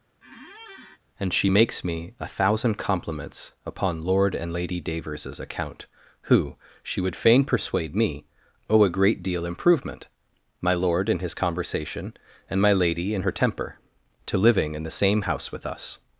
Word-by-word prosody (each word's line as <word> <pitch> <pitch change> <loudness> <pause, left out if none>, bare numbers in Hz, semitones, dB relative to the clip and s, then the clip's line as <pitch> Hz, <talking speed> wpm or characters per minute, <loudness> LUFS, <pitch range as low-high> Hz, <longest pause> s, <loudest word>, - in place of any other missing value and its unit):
And 95 -2 -2
she 100 - +3
makes 105 +4 +4
me 85 +3 -5
a - - -6
thousand 105 +3 +1
compliments 85 -8 -4
upon 85 -4 -3
Lord 95 +2 +2
and 85 0 -4
Lady 90 +1 -3
Davers's 80 -3 -5
account, - - -7 0.4
who, - - +3 0.3
she - - -3
would 90 -1 -2
fain 120 +4 +6
persuade 90 - -1
me, 100 -10 0 0.4
owe 110 -1 +7
a - - +3
great 95 +4 +2
deal 90 -2 -2
improvement 125 - +1 0.5
(my 90 +1 +2
lord 90 +1 0
in 90 - +2
his 90 -1 -1
conversation, 85 -3 -2 0.4
and 95 - 0
my 105 0 +6
lady 90 +1 +1
in 95 - -2
her 95 -1 0
temper) - - -2 0.5
to - - -1
living 95 -7 +4
in 75 +1 -6
the 80 - -6
same 100 +4 +3
house 100 - -2
with - - -10
us. - - -3
95 Hz, 160 wpm, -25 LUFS, 85-100 Hz, 0.5 s, owe